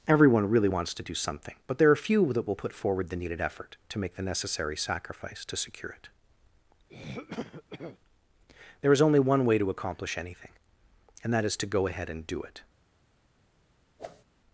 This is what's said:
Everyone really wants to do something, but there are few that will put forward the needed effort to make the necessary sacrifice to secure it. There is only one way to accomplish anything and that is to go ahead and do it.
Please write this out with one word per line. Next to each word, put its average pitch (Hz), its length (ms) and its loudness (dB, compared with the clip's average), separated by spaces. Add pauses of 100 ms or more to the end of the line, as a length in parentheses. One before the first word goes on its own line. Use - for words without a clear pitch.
Everyone 127 420 6
really 104 200 4
wants 87 280 -2
to - 80 -10
do 87 120 -10
something, - 420 -8 (100)
but 131 120 -8
there 156 120 8
are 143 60 6
few 190 360 2
that 113 140 0
will 101 80 -2
put - 180 -6
forward 95 380 -2
the 90 60 -6
needed 85 240 -6
effort - 360 -6 (120)
to - 100 -8
make 95 160 -6
the - 80 -8
necessary 90 540 -6
sacrifice - 680 -8
to - 120 -10
secure - 340 -10
it. - 180 -20 (2750)
There 143 100 4
is 139 100 6
only 151 180 6
one 135 260 4
way 110 140 4
to 98 100 2
accomplish 92 480 -6
anything 87 320 -14 (720)
and 113 100 -4
that 113 140 2
is 101 100 -2
to - 100 -6
go 98 220 0
ahead 87 220 -6
and 80 160 -10
do 80 160 -6
it. - 220 -18 (1900)